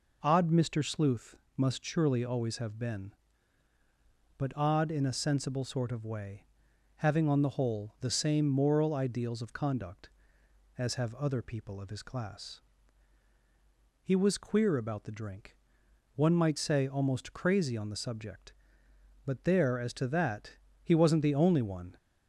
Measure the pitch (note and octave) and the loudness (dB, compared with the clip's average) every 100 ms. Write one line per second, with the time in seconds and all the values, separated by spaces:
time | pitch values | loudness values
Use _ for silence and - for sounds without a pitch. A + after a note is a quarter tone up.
0 | _ _ D3 E3+ E3+ E3 D#3 D#3+ C#3 - | _ _ 2 4 6 4 4 0 -2 2
1 | D3 A#2 - - _ - C3 - - F3 | 2 2 -6 -20 _ -2 -2 -2 -4 0
2 | D3+ B2 A#2+ B2 A2+ - A2+ A2 A#2+ G#2 | 2 2 0 -2 -2 -4 -8 -6 -6 -6
3 | G2 _ _ _ _ _ _ _ _ _ | -10 _ _ _ _ _ _ _ _ _
4 | _ _ _ - C3+ D3 D3 D#3 D#3+ D#3 | _ _ _ -8 -6 -2 0 2 0 0
5 | C3+ B2 D#3 C#3+ C#3 C3+ B2+ C3 B2 A#2+ | -2 -2 0 0 -2 -6 -4 -4 -4 -6
6 | A2 G#2+ G2+ G2+ _ _ _ _ _ _ | -6 -8 -8 -14 _ _ _ _ _ _
7 | D#3 D3+ D#3 C#3+ C#3+ C3+ B2+ G#2+ G#2+ _ | 0 2 4 4 2 0 -2 -2 -8 _
8 | B2 - D3+ D3+ D3 C3+ C#3+ D3+ D#3 C#3+ | -4 -2 0 2 2 2 2 2 0 0
9 | C3 A#2 A#2 A#2 A#2+ - C#3+ B2+ F2+ F#2+ | -2 -2 -4 -6 -8 -4 -2 -2 -6 -14
10 | - _ _ _ _ _ _ - B2 - | -20 _ _ _ _ _ _ -4 -4 -2
11 | A#2 B2 C#3+ B2+ - A2 - G2 G2 G#2+ | -4 -2 -2 -2 -6 -10 -10 -12 -10 -12
12 | - B2+ G#2 F#2+ - - _ _ _ _ | -8 -8 -8 -12 -16 -18 _ _ _ _
13 | _ _ _ _ _ _ _ _ _ _ | _ _ _ _ _ _ _ _ _ _
14 | - F#3 G3 - - G#3 A3 C#3 A2 G#2 | 0 2 2 0 0 2 2 0 -2 -8
15 | - G#2 G#2+ F#2+ - _ _ _ _ _ | -10 -10 -10 -12 -18 _ _ _ _ _
16 | _ - D#3 E3+ D#3+ D3 - C#3+ C3+ C3+ | _ 0 4 4 4 0 0 0 0 0
17 | C3+ B2+ - - F3+ G3 C#3+ A#2 G#2+ G#2 | 0 0 -6 -4 0 2 0 -2 -6 -6
18 | - A2 G#2+ E2+ - _ _ _ _ _ | -8 -8 -10 -14 -20 _ _ _ _ _
19 | - - - C3 - F#3 C3+ B2 A#2+ - | -20 -12 -8 -2 2 4 4 0 -4 -4
20 | B2+ D#3+ D#3 G#2+ - - _ _ - D#3+ | -2 0 -2 -4 -12 -20 _ _ 2 6
21 | E3 D#3 D3 C#3+ F3+ D#3+ G#2+ F#2 F2+ - | 6 6 2 4 4 4 0 -6 -12 -18
22 | _ _ | _ _